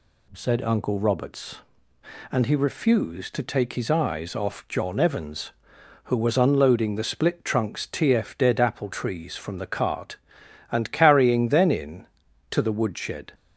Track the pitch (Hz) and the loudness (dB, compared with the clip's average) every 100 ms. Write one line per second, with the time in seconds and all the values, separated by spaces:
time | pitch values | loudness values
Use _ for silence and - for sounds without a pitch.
0 | _ _ _ - - 117 113 110 104 104 | _ _ _ -6 -2 0 2 0 0 0
1 | 107 90 - - - - _ _ _ _ | 2 0 -4 -12 -16 -18 _ _ _ _
2 | - - - 131 117 143 139 - 220 233 | -20 -20 -4 0 2 2 0 0 2 2
3 | 90 87 - - 127 139 127 - 117 160 | 0 -6 -8 -8 -2 -2 0 -2 0 0
4 | 120 78 85 110 101 - _ 127 92 95 | 0 -2 -6 -4 -4 -6 _ -4 -4 0
5 | 165 139 113 78 - _ _ - - - | 0 0 -8 -10 -14 _ _ -20 -20 -20
6 | - 120 117 120 127 139 135 117 107 104 | -4 0 2 4 4 6 4 4 2 -2
7 | 110 - 165 175 - 127 107 - - - | -6 -2 -2 -2 -2 -2 -2 -8 -12 -2
8 | 151 120 - - 123 113 120 - 101 - | 2 2 0 0 2 4 0 0 -10 -6
9 | 120 90 80 - - 92 92 - 104 76 | -6 -6 -10 -10 -8 -8 -8 -2 -2 -2
10 | - - _ - - - - 120 110 - | -8 -18 _ -20 -20 -20 -4 -4 -4 4
11 | 160 143 123 120 117 147 185 92 73 90 | 6 8 6 4 2 4 4 0 -4 -14
12 | - _ _ _ _ - 110 104 110 - | -18 _ _ _ _ -2 0 0 -2 -4
13 | - 76 - - _ | -8 -10 -12 -20 _